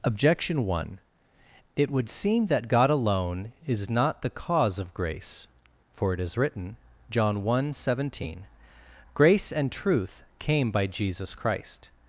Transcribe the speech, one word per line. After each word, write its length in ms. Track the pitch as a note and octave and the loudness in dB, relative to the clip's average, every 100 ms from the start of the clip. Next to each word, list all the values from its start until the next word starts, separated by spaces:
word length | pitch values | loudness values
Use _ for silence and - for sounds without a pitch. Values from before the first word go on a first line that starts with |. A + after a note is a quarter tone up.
Objection 600 | B2 G#2 C#3+ E3+ - D#3+ | 0 4 2 2 0 -2
one: 340 | G2+ E2+ - F#2+ _ _ _ _ _ - _ | 0 -2 -4 -12 _ _ _ _ _ -20 _
It 160 | - C#3+ | -2 0
would 180 | C3+ A#2 | 0 0
seem 380 | - G3+ A#3 G#3 | 0 2 0 2
that 240 | C3+ A2+ | 0 2
God 200 | A#2+ C3+ | 4 4
alone 640 | D3+ A2 G2 F2+ F2+ G#2+ _ - | 4 2 0 0 -4 -8 _ -4
is 240 | A2+ G2 | -4 0
not 320 | A#2 C#3+ - | 0 0 -2
the 80 | B2+ | -8
cause 500 | - - E3+ A2+ F#2 | -8 -2 2 2 0
of 140 | F2+ | -8
grace. 540 | - E2+ E2+ - - - _ _ _ _ | -4 -4 -4 -8 -10 -12 _ _ _ _
For 200 | - G2 | -2 -2
it 80 | F2+ | 0
is 160 | F2+ A#2+ | -2 -2
written 400 | C#3+ G#2 F2+ A2+ - - - | -2 -2 -10 -12 -20 -20 -4
(John 340 | A#2 G#2+ G#2 | 0 0 0
one 300 | G2+ B2 C#3+ | 0 0 -2
seventeen): 720 | C#3+ - B2 C#3 - E2 D#2+ G2 - - - - - - | -4 -2 -2 -4 -6 -8 -10 -16 -20 -20 -20 -20 -20 -12
"Grace 380 | - D3+ G3+ - | 6 6 6 2
and 180 | D3+ C3+ | 0 -2
truth 540 | - G3+ D3 F#2+ - - _ | -2 0 0 0 -12 -20 _
came 340 | - D3+ B2 | 0 2 2
by 140 | G2+ G2 | 0 0
Jesus 500 | F#2+ G2 F2+ F#2+ - | -2 -4 -2 -8 -4
Christ." 540 | A#2 G2 - - - _ | -2 -2 -6 -14 -16 _